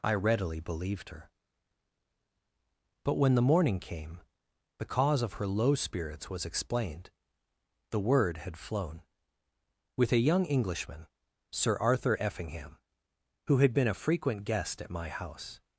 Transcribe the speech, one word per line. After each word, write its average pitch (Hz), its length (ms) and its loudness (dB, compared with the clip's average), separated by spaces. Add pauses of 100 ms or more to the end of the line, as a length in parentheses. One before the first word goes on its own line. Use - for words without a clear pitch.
I 107 120 2
readily 95 440 0
believed 90 500 -4
her; - 220 -16 (1700)
but 147 120 0
when 135 200 6
the 123 60 6
morning 135 380 4
came 80 420 -10 (560)
the - 80 -4
cause 139 360 2
of 107 120 -4
her 104 120 -4
low 110 300 2
spirits 78 540 -6
was 92 160 -6
explained. 90 640 -4 (800)
The 110 100 0
word 101 380 2
had - 180 -8
flown, 82 460 -6 (960)
with 127 160 4
a 120 40 4
young 165 280 4
Englishman, 95 640 -2 (440)
Sir 107 260 2
Arthur 120 440 2
Effingham, 78 560 -6 (720)
who 143 100 4
had 131 160 6
been 127 140 4
a 107 60 2
frequent 120 520 -2
guest 104 340 -2
at 87 100 -10
my 85 200 -4
house." - 500 -10 (180)